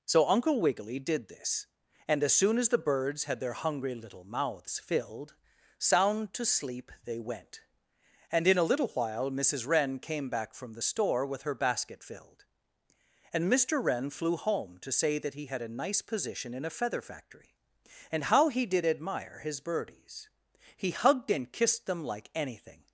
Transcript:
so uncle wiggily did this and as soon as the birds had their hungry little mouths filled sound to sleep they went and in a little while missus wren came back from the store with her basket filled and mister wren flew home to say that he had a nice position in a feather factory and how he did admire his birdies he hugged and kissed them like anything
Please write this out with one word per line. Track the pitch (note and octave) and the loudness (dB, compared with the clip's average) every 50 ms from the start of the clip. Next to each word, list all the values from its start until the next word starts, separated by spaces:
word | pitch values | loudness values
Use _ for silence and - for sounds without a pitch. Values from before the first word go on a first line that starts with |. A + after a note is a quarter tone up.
| _ | _
so | - - E3 D3+ | 4 4 4 6
uncle | C#3 F#3 A#3 B3 D#4 D4+ A#3+ | 6 4 2 4 2 2 4
wiggily | F3 D3 A#2 - G#2 G#2+ B2 C#3 | 2 2 2 0 -8 -8 -8 -6
did | C3+ D#3+ D#3+ C#3 A2+ | -2 -2 -2 -2 -2
this | - - - - - - - - _ _ _ _ _ _ _ _ | -8 -18 -10 -6 -6 -6 -6 -8 _ _ _ _ _ _ _ _
and | - D3+ D3 C#3+ | 0 2 2 4
as | B2 - | 2 4
soon | - F3+ G#3 A3+ | 4 4 4 4
as | A#3+ B3 A3 | 2 2 2
the | B3 | 2
birds | - - D3+ C#3 C3+ C3 C#3 D3 D3+ - | 2 2 2 2 2 0 -2 -2 -4 -4
had | D3 C3+ A2+ | -4 -4 -2
their | C3 B2 A#2+ | -2 -6 -4
hungry | - - D#3+ D3+ C#3+ B2+ C3 B2+ | -2 -2 -2 -2 0 -4 -4 -4
little | A#2 A2 G2+ F#2 F#2 F2+ | -6 -10 -12 -14 -16 -14
mouths | G2 A2 B2+ C#3+ B2+ G#2 F2+ _ - - - | -8 -4 -2 -2 -2 -4 -8 _ -8 -8 -8
filled | - - F3 C#3+ A#2 - A2 B2 D3 D3+ _ _ _ _ _ _ _ _ _ _ | -4 0 0 0 0 -2 -10 -12 -12 -12 _ _ _ _ _ _ _ _ _ _
sound | - - F#3+ F3 F#3+ G3+ G#3+ A3 A3 G3+ - | 2 4 4 6 4 4 2 0 -4 -6 -6
to | - A#3+ | -4 -2
sleep | - - - - C3 B2 B2 - - - - - | 0 0 0 -2 -4 -6 -8 -10 -14 -20 -14 -8
they | B2 A#2 A#2 | -6 -6 -6
went | A2+ A2+ A#2 G2 F2 _ - - _ _ _ _ _ _ _ _ _ _ _ _ _ _ | -4 -6 -6 -8 -8 _ -20 -20 _ _ _ _ _ _ _ _ _ _ _ _ _ _
and | - E3 E3 | 0 4 6
in | F#3 F#3+ | 6 6
a | F#3 E3+ | 6 6
little | E3 B3+ C#4+ C#4+ - | 4 4 2 2 0
while | - C3 A#2+ A2 G#2+ A2+ C3 C#3 | 0 -2 -2 0 0 -2 -2 -2
missus | C3+ C3+ C#3 - D3 C3 A2+ | 0 0 0 0 0 -2 0
wren | C3 E3 D#3+ C#3+ C3+ C3+ B2+ | 2 4 4 4 2 -2 -6
came | - - D#3+ D3+ C#3 B2+ | -6 -6 -6 -4 -4 -4
back | B2 A2+ A2 - - | -4 -4 -4 -6 -10
from | - C3 A#2 A2 | -12 -12 -10 -8
the | A2+ | -4
store | - - - - G#3+ F#3 C3+ A#2+ C#3 | -4 -4 0 2 2 2 2 2 0
with | C3+ C3+ B2+ - | -2 -4 -4 -4
her | D3+ C#3 | -4 -2
basket | A#2 C#3 B2+ A#2+ - - - G#2 - - | 0 0 0 0 0 -4 -8 -10 -16 -12
filled | - A2 F2+ - - - _ - _ _ _ _ _ _ _ _ _ _ _ _ _ _ _ _ _ | -14 -14 -14 -14 -20 -20 _ -20 _ _ _ _ _ _ _ _ _ _ _ _ _ _ _ _ _
and | - E3 E3 F#3 | -2 0 4 4
mister | A#3+ C4+ - - D#4+ C#4 | 4 4 2 0 0 0
wren | G#3 D#3 B2+ B2 B2+ C#3+ | 2 2 0 0 -2 -6
flew | - - E3+ E3 F3 | -6 -2 0 0 0
home | D3+ - G#3+ G#3+ D#3+ G#2+ F2 F2+ F2+ | 0 0 0 0 0 -2 -6 -12 -12
to | - C3 | -6 -4
say | B2+ - - D3+ D3+ | -2 0 2 2 0
that | D3+ D3 D3 C#3 | 0 -2 -4 -6
he | D3 D3 | -6 -8
had | B2 C3+ B2 | -6 -6 -6
a | A#2 | -6
nice | A2+ A2+ B2 D3 F#3+ G3+ - | -6 -6 -6 -4 -4 -4 -4
position | - - A3+ G3+ C#3 A#2+ G2 - - B2 A#2+ | -4 -4 -4 -4 -4 -4 -6 -6 -8 -6 -6
in | C3 D3 | -6 -6
a | E3 | -8
feather | - - A#3+ A#3+ G#3 C#3 | -4 -4 -4 -2 -2 -6
factory | - - G#2+ - _ _ - - - _ _ _ _ _ _ _ _ - - - - - | -6 -8 -16 -16 _ _ -20 -20 -20 _ _ _ _ _ _ _ _ -20 -20 -20 -10 -6
and | - D#3 C#3 | -4 -4 2
how | - G3+ C4 D#4 | 4 6 6 6
he | D#4 G#3+ B3+ B3 | 6 4 0 0
did | F#3+ F#3 F3+ D#3+ | 2 2 2 4
admire | E3 D#3 C#3 D#3 F#3+ F#3 B2 F#2+ - - - - | 2 0 0 -2 -4 -4 -6 -6 -8 -14 -8 -6
his | D#3 D3 C#3 | -6 -6 -6
birdies | _ E3+ E3+ D3+ A#2 - - - _ - - - - _ _ _ _ _ _ _ _ - - | _ -2 -2 -2 -2 -4 -12 -20 _ -18 -16 -16 -16 _ _ _ _ _ _ _ _ -20 -10
he | _ - F#3 | _ -2 -2
hugged | - - - C4+ D4 B3+ - - | -2 6 6 6 6 6 0 -2
and | F#3+ C#3+ B2 - | -2 -2 -2 -8
kissed | - - A#3 A3 - - _ | 0 0 0 0 0 -2 _
them | - F3+ E3+ D#3 | -4 -4 -4 -4
like | A#2+ G#2 G#2+ - - _ | -4 -6 -6 -10 -8 _
anything | E3 D3+ C3+ A#2 G2 _ F#2+ E2+ - _ _ | -4 -4 -4 -6 -10 _ -20 -20 -20 _ _